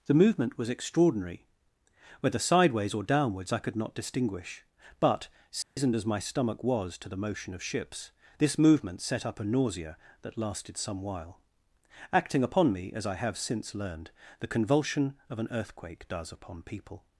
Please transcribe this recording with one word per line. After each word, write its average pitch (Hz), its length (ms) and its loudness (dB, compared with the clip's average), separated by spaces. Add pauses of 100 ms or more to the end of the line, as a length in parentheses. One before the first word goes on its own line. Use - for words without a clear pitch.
The 143 60 4
movement 156 440 6
was 113 120 -4
extraordinary 117 760 0 (760)
whether 123 180 0
sideways 127 540 4
or 107 100 -2
downwards 107 480 0
I 117 60 0
could - 180 -6
not 107 200 -4
distinguish; 107 680 -4 (360)
but, - 280 2 (240)
seasoned 131 440 0
as 113 100 0
my 107 160 0
stomach 117 440 -2
was 110 340 0
to - 120 -14
the 95 80 -6
motion 101 360 -6
of 92 80 -10
ships, - 500 -8 (260)
this 147 200 2
movement 151 440 6
set - 240 -4
up 110 120 -6
a 107 60 -4
nausea 101 540 0 (240)
that 110 160 -10
lasted 104 400 -6
some 98 240 -6
while, 90 400 -8 (720)
acting 175 280 4
upon 131 300 4
me 92 220 -4
as 107 120 -6
I 95 100 -2
have 107 200 -2
since - 380 -6
learned 87 380 -6 (280)
the 113 80 -6
convulsion 139 680 0 (120)
of 117 100 -8
an 113 120 -4
earthquake 98 580 -8
does 82 240 -8
upon 87 300 -14
people. - 420 -14 (160)